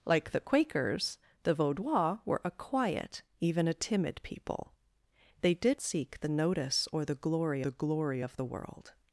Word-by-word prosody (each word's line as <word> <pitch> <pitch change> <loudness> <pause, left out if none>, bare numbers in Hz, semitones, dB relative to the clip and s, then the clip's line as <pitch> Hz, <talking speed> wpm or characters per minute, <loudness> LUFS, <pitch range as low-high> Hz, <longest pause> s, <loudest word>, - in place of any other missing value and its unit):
Like 165 -2 +3
the - - +1
Quakers, 295 +3 +2 0.2
the 170 - +4
Vaudois 165 - +2
were - - 0
a 180 - -2
quiet, 255 +6 -2 0.2
even 170 0 +2
a 165 - +3
timid 200 -1 -1
people. - - -8 0.7
They 175 0 +6
did 245 - +2
seek 155 -7 -3
the 150 - -2
notice 155 -3 +2
or 155 -1 -1
the 150 - -2
glory 160 -1 0
the 140 +1 -1
glory 150 -1 -1
of 125 0 -6
the 130 - -3
world. 125 - -10
160 Hz, 165 wpm, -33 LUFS, 150-180 Hz, 0.7 s, They